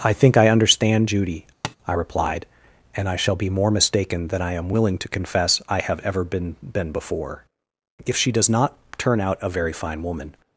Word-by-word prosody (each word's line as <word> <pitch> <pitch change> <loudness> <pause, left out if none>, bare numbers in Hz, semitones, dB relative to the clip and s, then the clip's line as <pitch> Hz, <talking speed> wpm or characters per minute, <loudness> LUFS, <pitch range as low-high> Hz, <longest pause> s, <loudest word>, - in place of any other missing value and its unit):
"I 110 - +4
think 130 +3 +5
I 110 -1 +8
understand 110 0 +5
Judy," 95 -5 -2 0.4
I - - -1
replied; - - -3 0.5
"and 100 -1 -3
I 95 - -2
shall 95 +2 +1
be 95 -2 -4
more 95 +2 +1
mistaken 95 -4 +2
than 95 +1 -3
I 90 0 -3
am 90 +1 -6
willing 110 -3 +1
to - - -7
confess 90 -3 +2
I - - 0
have - - -3
ever 95 -2 -3
been 90 -2 -6
been 90 -6 -5
before, - - -7 0.6
if 125 - -1
she 130 - +3
does 115 -2 +4
not 120 +6 +1 0.2
turn 120 -4 +1
out 95 -1 -2
a 100 - -3
very 85 -3 -3
fine 80 -1 -7
woman. 80 -4 -8
95 Hz, 200 wpm, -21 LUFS, 90-110 Hz, 0.6 s, I